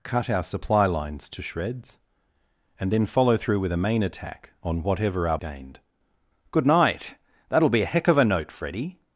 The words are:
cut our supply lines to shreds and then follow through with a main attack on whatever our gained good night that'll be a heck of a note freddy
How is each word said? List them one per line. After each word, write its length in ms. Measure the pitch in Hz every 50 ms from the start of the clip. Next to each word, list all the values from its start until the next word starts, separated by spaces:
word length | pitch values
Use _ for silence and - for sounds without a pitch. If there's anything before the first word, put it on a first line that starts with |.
| _
cut 260 | - 123 120 113 -
our 140 | 110 92 85
supply 440 | - - 90 - - 107 104 101
lines 420 | 95 87 78 76 76 76 71 - -
to 120 | - -
shreds 580 | - - - 82 87 110 127 123 - - - _ _ _ _ _ _ _ _ _ _ _ _ _ _ _ _ _
and 120 | 95 95
then 140 | 107 110 110
follow 320 | - - 131 127 123 117
through 220 | 104 - - 104 101
with 120 | 95 87
a 60 | 87
main 240 | 87 92 107 117 113
attack 520 | 101 90 - - - - - - - - _ _ -
on 200 | 85 82 85 80
whatever 440 | 98 95 92 107 104 90 92 85
our 100 | 82 80 78
gained 400 | 85 78 71 69 67 65 65 - _ _ _ _ _ _ _ _ _ _ _ _ _ _
good 160 | - 170 123
night 500 | 139 156 175 160 113 82 - - - - _ _ _ _ _ _ _
that'll 200 | 127 156 165 135
be 120 | - 113
a 40 | 98
heck 220 | - - 170 -
of 100 | - 156
a 60 | 143 127
note 260 | 107 98 85 78 -
freddy 520 | - - - 71 78 104 139 180 180 _ _ _ _